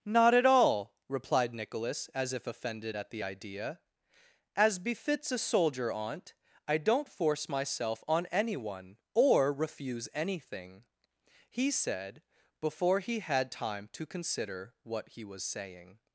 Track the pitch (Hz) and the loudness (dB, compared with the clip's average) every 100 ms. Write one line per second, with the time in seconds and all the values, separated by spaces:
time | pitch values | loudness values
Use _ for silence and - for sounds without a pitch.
0 | 208 226 233 247 254 262 185 107 104 _ | 2 6 8 8 8 8 6 4 -4 _
1 | _ 135 - 139 123 117 107 113 117 147 | _ -6 2 2 2 -2 -6 -4 -4 -4
2 | - 135 131 127 - - 123 110 110 107 | -6 -4 -4 -4 -6 -6 -8 -6 -6 -6
3 | 101 110 98 98 104 98 117 170 _ _ | -6 -6 -6 -8 -10 -6 -8 -8 _ _
4 | _ _ _ _ _ - 220 185 190 240 | _ _ _ _ _ 2 2 2 -6 -4
5 | - 294 - 247 - 208 160 127 120 101 | -2 -2 -2 -6 0 2 2 0 -4 -4
6 | 107 160 - _ _ _ - 156 151 254 | -6 -8 -14 _ _ _ -2 0 2 0
7 | 294 - 160 151 - 139 139 - 113 110 | -2 -2 0 0 -2 -4 -4 -4 -4 -4
8 | - 160 180 180 226 156 107 95 92 101 | -2 -2 0 -2 -2 -4 -6 -8 -12 -20
9 | _ - 277 175 135 139 156 - 135 120 | _ 4 6 6 4 2 -4 -4 -6 -6
10 | 113 143 180 185 _ 98 90 95 _ _ | -6 -4 -4 -4 _ -10 -10 -18 _ _
11 | _ _ _ _ _ - 269 269 - 95 | _ _ _ _ _ -4 -2 -2 -4 -4
12 | 98 113 _ _ _ _ 151 - 180 196 | -8 -12 _ _ _ _ -6 0 2 2
13 | 185 233 180 135 131 - 117 101 104 - | 0 -6 0 0 0 -4 -6 -6 -10 -12
14 | 156 180 170 - 104 92 104 _ 113 110 | -8 -8 -6 -4 -4 -6 -10 _ -8 -8
15 | - - 104 98 - 107 98 90 90 107 | -8 -14 -12 -10 -10 -8 -10 -14 -20 -20
16 | _ | _